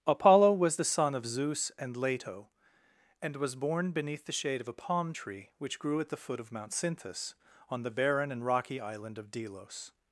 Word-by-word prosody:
Apollo 195 Hz, +6 st, +10 dB
was 175 Hz, -4 st, +3 dB
the 170 Hz, -, -1 dB
son 150 Hz, -4 st, +3 dB
of 130 Hz, -3 st, -4 dB
Zeus 140 Hz, +6 st, -1 dB
and 125 Hz, -4 st, -8 dB
Leto, 125 Hz, -6 st, -4 dB, 0.7 s
and 155 Hz, -3 st, -5 dB
was 140 Hz, -2 st, -3 dB
born 165 Hz, +6 st, -1 dB
beneath 150 Hz, -3 st, -4 dB
the -, -, -10 dB
shade 135 Hz, -4 st, -1 dB
of 120 Hz, -, -10 dB
a 120 Hz, -, -10 dB
palm 175 Hz, -2 st, -1 dB
tree 100 Hz, -10 st, -10 dB
which 140 Hz, -2 st, -6 dB
grew 150 Hz, +1 st, -1 dB
at 155 Hz, -, -4 dB
the -, -, -4 dB
foot 125 Hz, -, -7 dB
of 115 Hz, 0 st, -13 dB
Mount 105 Hz, -1 st, -10 dB
Cynthus, 165 Hz, -, -4 dB, 0.3 s
on 125 Hz, -2 st, -5 dB
the 125 Hz, -, -4 dB
barren 140 Hz, +4 st, +2 dB
and 120 Hz, -2 st, -7 dB
rocky 125 Hz, +1 st, 0 dB
island 110 Hz, 0 st, -10 dB
of 105 Hz, -1 st, -13 dB
Delos. 100 Hz, -4 st, -10 dB
135 Hz, 200 wpm, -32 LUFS, 115-150 Hz, 0.7 s, Apollo